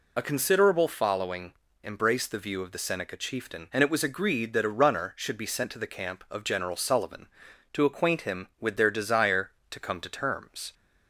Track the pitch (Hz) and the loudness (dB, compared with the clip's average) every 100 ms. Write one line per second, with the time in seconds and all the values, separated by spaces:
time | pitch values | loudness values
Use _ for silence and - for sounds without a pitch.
0 | _ - - 143 - 190 202 170 165 - | _ -6 -2 -2 4 6 8 6 2 2
1 | 107 95 92 90 87 _ _ _ - 101 | 2 2 0 -4 -8 _ _ _ -10 0
2 | 110 123 - 110 101 95 90 - - 92 | 2 2 -2 -6 -4 -4 -6 -8 -4 -4
3 | 90 - - 127 - 82 82 123 143 151 | -4 -8 -6 -6 -8 -12 -4 -2 0 -2
4 | 151 135 208 131 113 113 107 107 143 95 | -2 -2 -2 -2 -2 0 -2 2 2 2
5 | 90 - - 113 107 - - 117 107 - | -6 -8 -8 -6 -6 -4 -6 -6 -10 -6
6 | 92 92 - 107 107 101 90 87 - 127 | -8 -8 -10 -8 -2 -2 -2 -4 2 2
7 | 90 - - _ - - _ - 143 - | 0 -10 -18 _ -20 -20 _ 2 2 4
8 | 170 165 107 92 92 _ 113 101 107 107 | 2 2 -2 -6 -8 _ -4 4 4 4
9 | 104 113 107 95 95 _ _ - - 92 | 2 4 4 2 -2 _ _ -10 -6 -6
10 | - - 139 98 - - - _ _ _ | -6 -4 -4 -4 -8 -14 -14 _ _ _